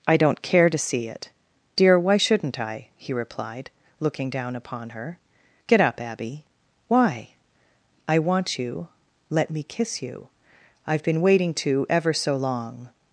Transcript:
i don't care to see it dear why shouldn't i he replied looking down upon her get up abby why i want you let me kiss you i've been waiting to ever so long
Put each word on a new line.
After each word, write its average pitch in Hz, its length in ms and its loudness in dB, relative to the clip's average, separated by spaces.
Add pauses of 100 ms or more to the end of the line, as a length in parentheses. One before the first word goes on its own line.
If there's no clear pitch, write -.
i 160 100 6
don't 151 240 4
care 170 280 4
to 160 80 -2
see 117 300 -4
it - 220 -14 (460)
dear 185 240 6
why 190 180 2
shouldn't 202 420 -2
i 110 280 -8 (100)
he - 160 -8
replied 120 560 -8 (300)
looking 143 300 -4
down 123 260 -6
upon 117 340 -10
her 117 300 -10 (480)
get 226 120 4
up 135 220 2
abby 117 420 -8 (440)
why 190 420 2 (800)
i 160 120 4
want 180 380 -2
you 131 300 -6 (420)
let 156 200 0
me 156 140 -6
kiss - 380 -6
you - 260 -12 (580)
i've 156 180 -2
been 160 180 0
waiting 180 340 4
to 135 340 0
ever 165 240 2
so 147 220 -2
long 123 540 -6 (240)